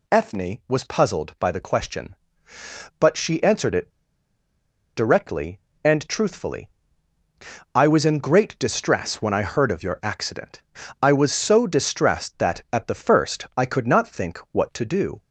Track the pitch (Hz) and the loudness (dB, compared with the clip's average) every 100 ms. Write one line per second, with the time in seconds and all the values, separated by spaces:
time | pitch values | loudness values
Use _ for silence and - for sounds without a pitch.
0 | _ 220 220 101 90 98 - - - - | _ 0 0 -6 -6 -8 -4 -4 -2 0
1 | 104 87 76 _ 92 87 - 117 - - | 2 2 -6 _ -2 -2 -4 -4 -4 -10
2 | - - _ _ _ - - - - _ | -12 -20 _ _ _ -20 -18 -18 -20 _
3 | 156 - - 160 185 214 120 90 - _ | 2 2 -4 2 2 2 0 -2 -4 _
4 | _ _ _ _ _ _ _ _ _ - | _ _ _ _ _ _ _ _ _ -4
5 | 113 190 - 80 78 101 _ _ 151 151 | 2 2 0 -8 -8 -12 _ _ 0 0
6 | - - 214 - - 64 - _ _ _ | -2 -2 -2 -2 -8 -8 -14 _ _ _
7 | _ _ _ _ - - _ 123 147 156 | _ _ _ _ -20 -20 _ 4 4 4
8 | 156 151 135 180 214 - 131 - - 110 | 2 0 4 2 2 -4 -4 -2 0 0
9 | - - 110 101 101 - 127 85 95 - | -2 -4 -2 0 0 -2 0 -2 -6 -6
10 | 107 - - - - - _ - - - | -6 -6 -10 -10 -14 -20 _ -20 -20 0
11 | 139 143 143 - - 214 240 151 - - | 2 4 2 0 2 2 4 -2 -2 0
12 | 139 85 - _ 92 - _ 117 - - | 0 0 -6 _ -2 -2 _ -6 -4 -6
13 | - 175 69 - - - 127 139 117 190 | 2 2 2 -8 -8 -4 -2 -2 2 2
14 | - - 87 - - 98 - - 113 190 | 0 -6 -8 -8 -6 -2 -2 -4 -4 -2
15 | 101 - _ | -4 -8 _